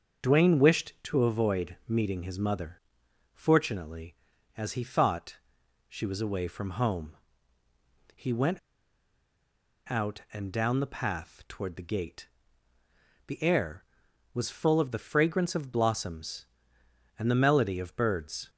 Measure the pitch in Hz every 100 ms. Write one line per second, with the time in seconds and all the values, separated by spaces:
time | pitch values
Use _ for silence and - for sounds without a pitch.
0 | _ _ 127 151 180 151 143 160 - _
1 | - 147 120 110 110 95 87 87 - 113
2 | 104 92 92 90 104 101 82 - _ _
3 | _ _ _ _ - 160 - 101 78 82
4 | 82 _ _ _ _ - 107 - - -
5 | 123 85 - - _ _ _ _ _ -
6 | 104 98 107 98 87 - 98 87 120 90
7 | 76 - _ _ _ _ _ _ _ _
8 | _ _ 135 117 143 185 _ _ _ _
9 | _ _ _ _ _ _ _ _ - 120
10 | 104 104 - 107 98 104 113 131 139 -
11 | 113 85 - - - - 95 87 85 104
12 | 85 - - _ _ _ _ _ _ _
13 | _ _ - 139 160 170 82 78 _ _
14 | _ _ _ 120 117 - 160 160 135 113
15 | - 147 165 185 175 170 135 120 113 110
16 | 90 82 80 - _ _ _ _ _ _
17 | _ - 113 123 139 147 101 90 87 -
18 | 117 90 78 - -